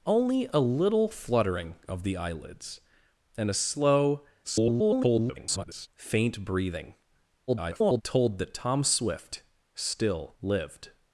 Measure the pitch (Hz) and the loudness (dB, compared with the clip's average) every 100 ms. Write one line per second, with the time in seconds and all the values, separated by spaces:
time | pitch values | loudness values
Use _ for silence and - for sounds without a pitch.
0 | - 220 247 262 240 151 123 131 196 220 | 2 2 2 0 2 2 2 2 2 2
1 | 214 - - 120 98 87 82 82 - 92 | 0 -2 0 2 2 0 -6 -12 -10 -6
2 | 98 92 87 82 73 92 - - _ _ | -4 -2 -4 -6 -10 -14 -14 -16 _ _
3 | _ _ _ - 107 98 - 143 143 143 | _ _ _ -4 -2 0 -2 2 4 6
4 | 143 143 - _ - - 117 120 214 262 | 4 0 -6 _ -4 2 2 4 2 4
5 | 247 113 117 - - 95 - - - _ | 4 4 2 -4 -6 -6 -6 -14 -16 _
6 | - 110 117 110 95 95 92 82 - - | -2 0 0 -2 -2 -2 -2 -6 -12 -20
7 | _ _ _ _ - 117 82 85 214 123 | _ _ _ _ -4 -2 -2 0 2 2
8 | - 131 120 95 - - 123 139 143 - | 0 2 2 0 -8 -6 -2 0 0 0
9 | 113 76 - - _ _ _ - - - | -2 -4 -10 -18 _ _ _ -10 -8 -2
10 | 110 85 73 _ 95 101 73 - - _ | -2 -2 -8 _ -2 -2 -4 -12 -20 _
11 | _ | _